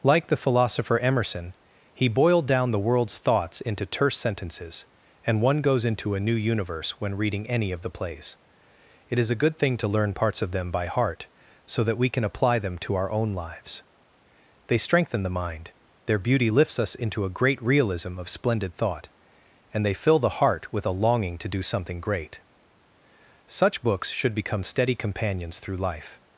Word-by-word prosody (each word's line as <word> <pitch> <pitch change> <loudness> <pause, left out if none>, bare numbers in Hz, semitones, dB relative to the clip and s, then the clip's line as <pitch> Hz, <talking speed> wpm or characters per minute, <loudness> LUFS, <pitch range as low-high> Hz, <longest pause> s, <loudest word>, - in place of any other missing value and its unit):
Like 150 +5 +5
the 155 -6 0
philosopher 125 -2 +3
Emerson 115 -8 0 0.4
he 130 - +2
boiled 165 +6 +4
down 130 -2 +2
the 105 - 0
world's 120 0 +2
thoughts - - +2
into 105 -2 -4
terse 140 +7 +2
sentences 90 -7 0 0.4
and 110 -1 +2
one 140 +4 +3
goes 135 -5 +2
into 105 -3 -2
a - - -2
new 110 +4 0
universe 105 -8 -2
when 100 -2 -5
reading 105 0 -2
any 115 -5 -1
of 90 -1 -8
the - - -5
plays. - - -5 0.7
It 120 - 0
is 120 -1 +4
a 120 - 0
good 155 +4 +1
thing 130 -4 +2
to 110 -1 -2
learn 105 -1 0
parts 110 0 +1
of 100 -4 -3
them 90 -2 -4
by 90 -1 -2
heart - - -2 0.4
so - - +1
that 115 +1 -1
we 125 +1 +3
can 125 -1 -2
apply 120 +3 +1
them 95 -5 -5
to 100 - -3
our 95 +2 -2
own 110 -1 -1
lives. 85 -3 -3 0.8
They 120 - +2
strengthen 165 - +3
the 95 - -3
mind... 85 -2 -6 0.4
their 105 -1 +2
beauty 120 +3 +2
lifts 135 +6 +4
us 105 -6 +3
into 105 -4 -3
a 95 -1 -7
great 130 +1 +2
realism 100 - +1
of 90 -1 -7
splendid 105 -4 0
thought... - - -4 0.6
and 105 -1 -1
they 100 - +2
fill 155 +10 +4
the - - 0
heart - - +1
with - - -4
a - - +1
longing 105 -2 0
to - - -6
do 95 - -4
something 90 -1 -2
great. 85 -3 -5 1.0
Such - - +2
books - - 0
should 125 - 0
become 105 -2 -3
steady 125 +5 +2
companions 95 -5 -3
through 95 - -8
life. 90 -4 -6
110 Hz, 190 wpm, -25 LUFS, 95-125 Hz, 1.0 s, Like